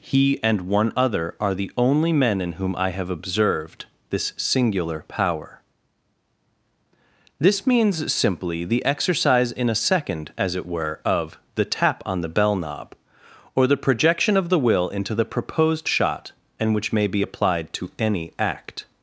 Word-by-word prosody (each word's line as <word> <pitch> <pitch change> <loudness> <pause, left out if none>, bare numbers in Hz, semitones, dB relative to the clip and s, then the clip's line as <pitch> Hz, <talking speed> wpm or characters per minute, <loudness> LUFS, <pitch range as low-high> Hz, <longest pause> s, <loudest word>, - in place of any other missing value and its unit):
He 135 0 +2
and 110 -3 +2
one 100 +4 +1
other 110 -10 0
are 100 -2 0
the 95 +1 -5
only 145 +7 +3
men 120 -11 +2
in 90 -1 -4
whom 95 +1 -3
I 95 +1 0
have 95 0 -5
observed 90 -2 -1 0.2
this - - -2
singular 90 - 0
power." - - -3 1.8
This 195 - +3
means 215 - +3
simply 85 -2 0
the 115 +7 0
exercise 140 -4 +2
in 120 0 -1
a 115 - 0
second, 110 - 0
as 90 -2 0
it 90 - -4
were, 80 -3 -4
of - - -1 0.2
"the - - 0
tap - - +1
on 95 -2 -3
the 85 - -4
bell 105 +4 +2
knob," 80 -6 -7 0.6
or 130 -1 +4
the 140 +1 +3
projection 165 - +3
of 185 -3 0
the 180 - +4
will 115 - +2
into 100 +2 -4
the 115 +1 +2
proposed 160 +7 -1
shot, - - 0 0.3
and 110 0 +1
which 105 -1 -1
may 105 -1 +2
be 100 0 -1
applied 85 -4 -1
to 90 - -6
any 105 -7 -1
act. - - -4
105 Hz, 165 wpm, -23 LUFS, 90-135 Hz, 1.8 s, or